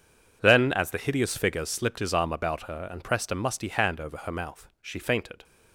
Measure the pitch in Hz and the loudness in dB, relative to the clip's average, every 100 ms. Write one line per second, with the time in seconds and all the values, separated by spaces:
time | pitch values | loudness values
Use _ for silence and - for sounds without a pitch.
0 | _ _ _ _ 104 123 131 98 87 101 | _ _ _ _ 8 8 6 2 0 -2
1 | - 135 117 - 98 80 78 - 120 - | -2 0 0 0 0 0 -4 -2 -2 -2
2 | 95 87 82 78 82 80 - 80 90 90 | 0 2 2 0 -2 -4 -6 -10 -8 -10
3 | - 120 - 92 123 - 104 - 104 82 | -2 -2 0 -2 -2 -4 -4 2 2 0
4 | 78 73 - 85 82 - - _ - 95 | -8 -8 -6 -6 -6 -12 -20 _ -12 -8
5 | - 120 - - - _ _ | -2 -2 -2 -18 -20 _ _